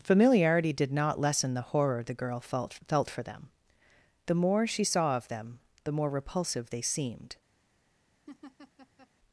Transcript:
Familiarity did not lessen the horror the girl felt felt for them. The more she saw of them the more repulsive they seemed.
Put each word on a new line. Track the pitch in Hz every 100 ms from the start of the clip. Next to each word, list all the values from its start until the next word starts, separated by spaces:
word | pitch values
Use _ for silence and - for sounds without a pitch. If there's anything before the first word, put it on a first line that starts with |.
Familiarity | - 190 247 240 160 170 160
did | 139 139
not | 143 151 -
lessen | 147 147 135
the | 123 -
horror | 151 143 120
the | 117
girl | 120 123 123
felt | - 131 - - -
felt | 151 123
for | -
them. | 120 107 - _ _ _ _ _ _ _
The | -
more | 170 175 208
she | 226 -
saw | 202 180 160
of | 123 -
them | 113 113 120 _ _
the | -
more | 151 147
repulsive | 139 - 185 - 123 117
they | 120
seemed. | - - 131 104 - - _ _ _ _ _ _ _ _ - 269 285 _ 277 _ 254 _ 262 _ _